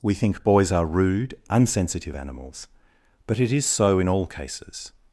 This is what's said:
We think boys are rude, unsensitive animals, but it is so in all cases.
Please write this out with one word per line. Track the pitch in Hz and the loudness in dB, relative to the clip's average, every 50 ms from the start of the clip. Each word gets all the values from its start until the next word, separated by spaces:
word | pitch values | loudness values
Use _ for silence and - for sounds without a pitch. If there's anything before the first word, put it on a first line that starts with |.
We | - 104 98 | 0 -2 0
think | - - 104 90 - - | 0 0 -2 -2 0 2
boys | 107 101 101 98 90 | 4 6 6 6 4
are | 95 87 85 | 2 0 0
rude, | 80 80 92 95 92 92 101 127 131 - - _ - | 2 2 2 2 2 2 -2 -4 -6 -10 -18 _ 0
unsensitive | 104 117 127 113 - 104 90 82 - 85 - 80 73 | 2 4 4 4 2 -2 -2 -2 -4 -8 -8 -8 -10
animals, | 71 69 69 64 64 65 65 - - - _ _ _ _ _ _ _ _ _ _ _ _ | -10 -12 -12 -12 -14 -14 -16 -16 -18 -20 _ _ _ _ _ _ _ _ _ _ _ _
but | - 107 110 | -4 -2 0
it | 127 110 | 0 0
is | 131 147 139 | 0 -2 0
so | - - - 107 101 98 92 | -2 0 2 4 4 4 4
in | 90 | 2
all | 90 92 95 92 | 2 0 0 -2
cases. | - - - 71 67 - - - - - - - - _ _ _ _ | -4 -8 -12 -12 -12 -14 -16 -16 -18 -18 -18 -18 -18 _ _ _ _